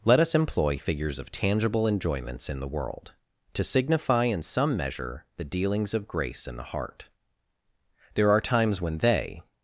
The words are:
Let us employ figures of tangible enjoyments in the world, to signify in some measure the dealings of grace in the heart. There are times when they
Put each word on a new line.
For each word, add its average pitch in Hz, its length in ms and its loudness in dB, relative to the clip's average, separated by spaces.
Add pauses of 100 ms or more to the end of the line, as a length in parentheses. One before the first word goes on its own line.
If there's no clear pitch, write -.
Let 120 160 6
us 160 140 2
employ 76 460 2
figures 73 400 -4
of 67 120 -10
tangible 107 540 0
enjoyments 73 640 -2
in 69 100 -4
the 67 80 -6
world, 67 460 -6 (400)
to 101 100 0
signify 131 600 2
in 107 180 0
some 139 340 0
measure 65 500 -6 (120)
the 82 60 -6
dealings 98 500 -2
of 104 140 -2
grace 67 400 -4
in 60 100 -10
the 62 140 -10
heart. - 380 -8 (1040)
There 104 160 4
are 107 100 6
times 113 400 2
when 80 180 -2
they 85 440 0 (220)